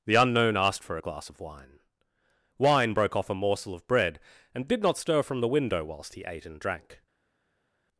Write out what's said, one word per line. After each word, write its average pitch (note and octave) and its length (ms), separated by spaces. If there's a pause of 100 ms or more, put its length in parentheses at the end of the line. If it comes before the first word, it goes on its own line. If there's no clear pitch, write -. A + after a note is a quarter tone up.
The A2 100
unknown A#2 420
asked F#2+ 260
for E2 140
a E2 60
glass D#2 280
of - 140
wine C#2+ 400 (760)
wine, C3 340
broke G#2 240
off G2 140
a G2+ 60
morsel G2+ 380
of E2+ 140
bread, G2+ 320 (340)
and B2+ 140
did A3+ 160
not F3 140
stir D3+ 260
from C3 160
the A#2 80
window A#2 380
whilst D2+ 300
he - 100
ate E2+ 200
and D#2 140
drank. - 420 (1000)